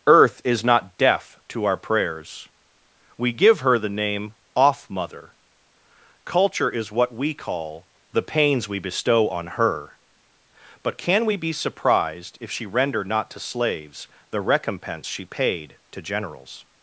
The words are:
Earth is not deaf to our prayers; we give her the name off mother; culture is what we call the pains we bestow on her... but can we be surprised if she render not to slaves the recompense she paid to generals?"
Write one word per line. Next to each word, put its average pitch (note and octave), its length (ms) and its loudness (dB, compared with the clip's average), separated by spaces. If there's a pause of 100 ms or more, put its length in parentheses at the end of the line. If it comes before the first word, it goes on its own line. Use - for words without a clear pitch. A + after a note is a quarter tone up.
Earth D3+ 360 8
is A#2 200 0
not A#2 340 2
deaf B2 400 2 (100)
to A2+ 160 -6
our G2 140 2
prayers; E2+ 720 -4 (680)
we B2 120 0
give F3 280 4
her B2+ 180 4
the G#2+ 120 -2
name G#2 440 -4 (220)
off C3+ 340 2
mother; E2 460 -8 (920)
culture F3 460 0
is A2+ 200 -6
what A#2+ 220 0
we C#3+ 220 -4
call E2 520 -8 (240)
the A2+ 120 0
pains D3 440 0
we G2+ 120 -6
bestow A2 500 0
on F2 160 -6
her... E2+ 540 -2 (840)
but - 160 -6
can G3 260 0
we G#3+ 120 0
be D#3+ 180 -6
surprised F2 880 0
if A2 80 -12
she - 160 -8
render A2+ 400 0
not G#2+ 240 -2
to - 100 -14
slaves F2 680 -6 (240)
the G#2 100 -2
recompense F#2+ 680 -2
she - 200 -10
paid F2+ 540 -4 (120)
to G2 100 -12
generals?" E2 640 -8 (180)